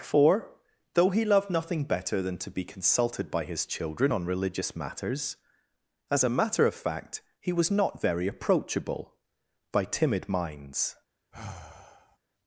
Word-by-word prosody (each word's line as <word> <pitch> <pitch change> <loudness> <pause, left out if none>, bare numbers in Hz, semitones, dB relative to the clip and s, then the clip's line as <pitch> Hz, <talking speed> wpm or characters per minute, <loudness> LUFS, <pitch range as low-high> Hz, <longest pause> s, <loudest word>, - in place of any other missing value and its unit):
For, 155 +9 +5 0.4
though 175 +2 +6
he 220 +4 +1
loved 200 -1 +4
nothing 165 -2 -1
better 90 -3 -1
than 95 -1 -4
to - - -6
be 95 - -4
consulted 120 +7 +1
by - - -1
his - - -2
children 115 - 0
on 90 -7 0
religious 90 +1 -2
matters, - - -4 0.7
as 140 -2 +5
a 125 - +3
matter 215 - +3
of - - +1
fact 435 - -5 0.2
he 180 - -2
was 170 +1 +2
not 200 -1 +1
very 90 +2 +1
approachable 100 - -1 0.6
by - - +2
timid - - 0
minds. 75 -7 -2
125 Hz, 140 wpm, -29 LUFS, -, 0.7 s, though